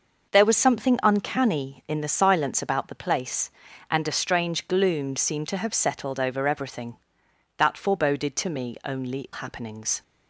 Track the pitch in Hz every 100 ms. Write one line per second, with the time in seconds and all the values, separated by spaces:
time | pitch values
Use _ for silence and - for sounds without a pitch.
0 | _ _ _ 196 208 226 254 247 262 247
1 | 208 208 - 254 247 156 135 139 - 151
2 | 147 - 190 180 139 - - 135 - -
3 | - 151 127 - - _ - - - 156
4 | 156 - - 180 170 165 - 185 196 156
5 | 139 135 - 151 151 190 220 - 147 -
6 | 139 135 131 131 139 147 135 - 120 110
7 | _ _ _ _ _ - 151 - 202 190
8 | 147 143 147 - 190 143 123 - - 135
9 | 127 135 - - 131 - 113 107 110 -
10 | _ _